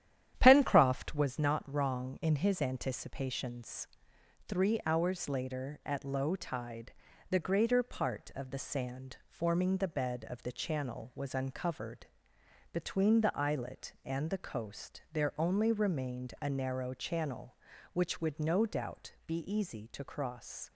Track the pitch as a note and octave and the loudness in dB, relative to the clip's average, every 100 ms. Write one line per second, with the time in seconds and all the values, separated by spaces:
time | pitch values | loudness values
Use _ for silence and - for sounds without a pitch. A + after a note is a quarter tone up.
0 | _ _ _ - B3+ C#4 - F3+ C3 B2+ | _ _ _ 8 10 10 8 8 8 2
1 | - C#3+ C#3+ - D3 D3+ - C#3+ C#3 B2+ | -4 0 0 2 0 0 -2 -2 0 -2
2 | B2+ C#3 D#3+ D3 G3 F#3+ C3 C3 C3+ - | -6 -2 0 2 2 2 -2 -2 -4 -4
3 | - - C3 - B2 A#2+ A#2 - - - | -8 -4 -4 -4 -6 -8 -12 -14 -14 -18
4 | - _ - _ - F3+ G3 A3 - E3 | -20 _ -20 _ -6 0 2 2 2 2
5 | F3 F#3 - C3+ B2+ B2+ C3 D3 - C#3+ | 0 -2 -4 -2 -2 -4 -6 -8 -4 -4
6 | C3+ C3+ C#3+ F#3+ - B2 A#2+ A#2 A2+ - | -2 -2 0 -2 -4 -6 -6 -10 -12 -18
7 | - - - F#3 D#3+ G3 A3+ B3 B3 - | -20 -20 -2 -2 2 2 4 2 0 -2
8 | C#3 G#2+ - - C3 C3+ - C#3 B2 B2+ | -2 -2 -8 -10 -6 -8 -4 -4 -4 -6
9 | C3 - - - E3+ E3+ F#3 F#3+ F3+ - | -12 -14 -18 -2 0 2 2 2 0 0
10 | B2+ B2 - C3 - - - D#3 C3+ B2 | -2 -2 -6 -6 -6 -6 -4 -2 -2 -6
11 | A#2 - C#3 C3 C3 - F3 - A2+ A2+ | -10 -8 -4 -2 -4 -2 -4 -2 -8 -10
12 | - _ _ _ _ - - E3 - - | -18 _ _ _ _ -20 -8 -6 -2 2
13 | G3+ A3+ G#3+ - C#3+ D3 - - - - | 6 6 4 2 0 0 -4 -10 -14 -14
14 | - C3+ D#3 F#3+ - C3+ G#2+ - - - | -6 -2 -2 -4 -4 -6 -6 -10 -16 -18
15 | - D3+ D3 - E3+ G3 A3 G#3+ G#3 D3+ | -8 -2 -2 0 0 2 2 2 2 0
16 | B2+ B2 B2+ - C#3+ C3+ C3 C3 B2+ B2+ | -2 -4 -8 -4 -2 0 0 -2 -4 -6
17 | - E3 D#3 B2 A#2+ _ - - - F3 | -4 -2 -2 -4 -10 _ -20 -20 -6 -2
18 | F3 - D#3+ D3 D3+ F3+ A3+ C3+ G#2 - | -2 0 -2 0 0 2 2 0 -4 -10
19 | - - - E3 - G#3+ G3 A2 A2 - | -16 -18 -4 -4 -2 -2 -2 -6 -12 -12
20 | C#3 - C3 B2 - - - | -8 -4 -4 -6 -14 -14 -12